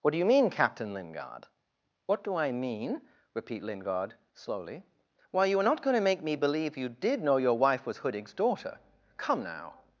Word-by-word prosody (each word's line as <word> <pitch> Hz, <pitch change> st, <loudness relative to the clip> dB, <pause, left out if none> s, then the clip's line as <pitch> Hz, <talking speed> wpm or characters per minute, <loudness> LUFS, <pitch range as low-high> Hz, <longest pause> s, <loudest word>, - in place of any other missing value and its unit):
"What 150 Hz, -, +4 dB
do 160 Hz, -, -2 dB
you 175 Hz, -, +2 dB
mean, 250 Hz, +1 st, +7 dB
Captain 110 Hz, -, 0 dB
Lingard?" 85 Hz, -5 st, -11 dB, 0.6 s
"What 200 Hz, +3 st, +1 dB
do 200 Hz, -3 st, -3 dB
I 155 Hz, -5 st, +1 dB
mean?" 125 Hz, -3 st, -4 dB, 0.3 s
repeat -, -, -7 dB
Lingard, 95 Hz, -2 st, -4 dB, 0.2 s
slowly. -, -, -8 dB, 0.5 s
"Why, 190 Hz, +1 st, +4 dB
you 195 Hz, 0 st, +3 dB
are -, -, +3 dB
not 285 Hz, +7 st, +3 dB
going 265 Hz, -2 st, +3 dB
to 230 Hz, -, +4 dB
make 190 Hz, -4 st, +2 dB
me 155 Hz, -1 st, 0 dB
believe 150 Hz, +1 st, 0 dB
you 130 Hz, -1 st, -4 dB
did 230 Hz, -, -1 dB
know 140 Hz, -2 st, +4 dB
your 125 Hz, -3 st, +3 dB
wife 135 Hz, +1 st, +4 dB
was -, -, -6 dB
Hudig's 105 Hz, 0 st, -5 dB
daughter. -, -, -1 dB, 0.4 s
Come -, -, 0 dB
now!" -, -, -11 dB
145 Hz, 190 wpm, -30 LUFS, 120-195 Hz, 0.6 s, mean